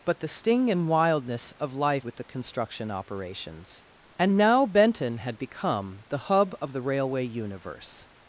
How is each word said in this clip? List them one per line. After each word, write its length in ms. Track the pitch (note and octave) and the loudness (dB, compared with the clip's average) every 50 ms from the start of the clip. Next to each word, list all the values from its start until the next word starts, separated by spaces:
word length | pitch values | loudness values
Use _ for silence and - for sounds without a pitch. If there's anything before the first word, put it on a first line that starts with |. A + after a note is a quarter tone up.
| _ | _
But 160 | F3 E3 - | -2 -2 -2
the 80 | - | -4
sting 420 | D#3 - - - A3 A#3 B3 B3+ A#3+ | -10 -10 -2 2 2 4 4 4 4
and 200 | G3 F3+ E3+ D#3+ | 2 2 2 4
wildness 600 | D#3+ D#3+ E3 E3 D#3+ D3 B2 B2 A#2+ A#2+ - - - | 4 4 4 4 4 2 0 -2 -6 -6 -6 -12 -6
of 200 | - D3+ C#3 B2+ | -6 -6 -6 -2
life 340 | C#3 C#3+ D3 C#3+ C#3 | 0 0 2 2 0
with 140 | A#2+ A2+ - | -2 -6 -8
the 80 | - B2 | -8 -12
construction 680 | - - C3 B2 - - B2+ A2+ - - - A2+ G#2+ | -8 -8 -8 -8 -6 -4 -4 -4 -4 -6 -8 -6 -4
operations, 920 | G2+ F#2 F#2+ - G2+ G2 F#2+ F2+ F#2+ - - E2 D#2+ D#2+ F#2 - - - - - - - - - - | -4 -6 -6 -6 -8 -8 -8 -8 -10 -12 -12 -12 -14 -14 -16 -18 -20 -20 -20 -20 -20 -20 -20 -18 -2
and 180 | - F3 G3 G3 | 0 2 2 4
now 300 | G3+ G#3 A3 A#3 C4 C#4 | 4 6 6 6 4 4
Benton 520 | G#3+ F3+ G3+ G#3 A#3 A3+ - D3 A#2+ A#2 | 4 6 6 6 6 4 0 -4 -4 -4
had 200 | A#2 A#2 B2 A2+ | -4 -6 -8 -6
become 680 | - C3 - - - - F3+ C3 G#2 G2 F#2+ F#2+ G2 A2 - | -6 -10 -10 -8 -4 -2 0 0 0 -2 -6 -10 -14 -8 -8
the 80 | C#3+ | -8
hub 380 | C3+ - - G3 G3 G3+ F#3+ E3+ - | -8 -2 2 4 4 4 2 0 -8
of 120 | - C#3 C3 | -8 -6 -6
the 80 | C3+ | -4
railway 420 | A#2+ C#3 C3+ C#3 C3+ C3 C3+ C3 B2+ | -2 -2 -2 0 -2 -2 -2 -2 -4
universe. 840 | B2 A2+ A#2+ G#2+ G#2 G2 F#2 - F2+ D2 - - - - - - - - - - | -4 -4 -6 -6 -6 -8 -10 -10 -12 -14 -12 -14 -16 -16 -18 -18 -20 -20 -20 -20